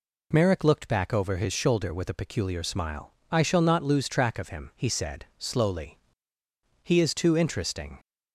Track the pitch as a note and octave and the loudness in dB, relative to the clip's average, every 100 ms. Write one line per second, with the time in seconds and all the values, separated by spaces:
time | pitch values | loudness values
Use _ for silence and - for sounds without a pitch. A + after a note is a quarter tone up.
0 | _ _ _ D#3 F3+ F#3 D3+ D3+ - G#2 | _ _ _ 4 4 4 4 2 0 -2
1 | F#2 G#2+ F#2+ F2+ F#2+ - D3 A2+ F2 E2+ | 0 0 0 -2 -2 0 0 0 -2 -4
2 | F2+ F#2+ G2+ - F#2+ F2 D#2+ G2+ D#2+ D2+ | -6 -6 -6 -4 -2 -4 -4 -4 -4 -6
3 | - _ _ E3 D3 F3+ E3 E3+ C#3+ C#3+ | -12 _ _ 0 2 4 4 2 2 0
4 | - - A#2+ - F2+ D2+ C#2 _ B2 - | 0 -2 -2 -2 -10 -10 -14 _ -4 -2
5 | D#2 C2+ - _ - B2+ G#2 F2 D2 - | -6 -10 -18 _ -6 0 0 -2 -10 -16
6 | _ _ _ _ _ _ _ _ - F3 | _ _ _ _ _ _ _ _ 2 2
7 | E3 - E3+ D#3+ E3+ - E2+ - D2 D2 | 2 2 2 2 2 -2 -4 -6 -10 -16
8 | _ _ _ | _ _ _